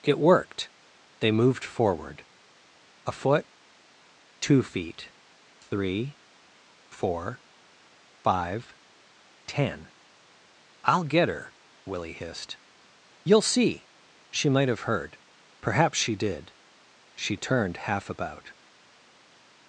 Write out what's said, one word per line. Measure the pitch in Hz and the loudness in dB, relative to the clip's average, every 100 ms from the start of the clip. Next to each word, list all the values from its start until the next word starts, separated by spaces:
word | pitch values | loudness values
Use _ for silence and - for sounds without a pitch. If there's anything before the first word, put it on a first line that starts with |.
It | - 139 | 2 4
worked. | 151 165 - - - _ _ _ _ _ | 6 6 2 -14 -14 _ _ _ _ _
They | 113 | 2
moved | 107 123 127 | 4 4 2
forward. | - - 110 82 73 73 - _ _ _ _ _ _ _ - | -6 0 0 0 -6 -16 -20 _ _ _ _ _ _ _ -10
A | |
foot, | - 135 147 - _ _ _ _ _ _ _ _ _ | -4 0 0 -2 _ _ _ _ _ _ _ _ _
two | - 139 | 4 4
feet, | 107 95 82 - - _ _ _ _ _ | 4 -6 -8 -12 -20 _ _ _ _ _
three, | - 104 95 98 135 - _ _ _ _ _ _ _ | -6 -4 -2 -2 -4 -10 _ _ _ _ _ _ _
four, | - 98 85 92 - _ _ _ _ _ _ _ _ | -6 -4 -4 -6 -10 _ _ _ _ _ _ _ _
five, | - 92 87 104 - - _ _ _ _ _ _ - | 0 0 -2 -6 -10 -20 _ _ _ _ _ _ -8
ten. | - 127 73 80 _ _ _ _ _ _ _ _ _ | -2 -2 -4 -16 _ _ _ _ _ _ _ _ _
"I'll | - 170 | 2 2
get | 156 160 139 | 2 2 2
her!" | 78 - _ _ _ | -2 -10 _ _ _
Willie | - 92 82 | -8 -8 -8
hissed. | 80 85 82 - - _ _ _ _ _ - | -10 -12 -12 -16 -18 _ _ _ _ _ -8
"You'll | 156 214 | 4 4
see!" | - 247 208 76 - _ _ _ _ | 4 2 2 0 -12 _ _ _ _
She | - 151 | -2 2
might | 131 135 | 2 2
have | 110 | -2
heard. | - 104 71 - _ _ _ _ | -2 -4 -6 -16 _ _ _ _
Perhaps | - 110 160 - | -2 2 2 2
she | - | -4
did. | 101 107 80 85 - _ _ _ _ _ - | -2 -2 -4 -12 -20 _ _ _ _ _ -12
She | - 104 | -6 -6
turned | - 131 98 85 - | 0 0 0 -4 -4
half | 101 - | -4 -6
about. | - 85 73 - - - _ _ _ _ _ _ _ _ _ | -8 -8 -10 -20 -20 -20 _ _ _ _ _ _ _ _ _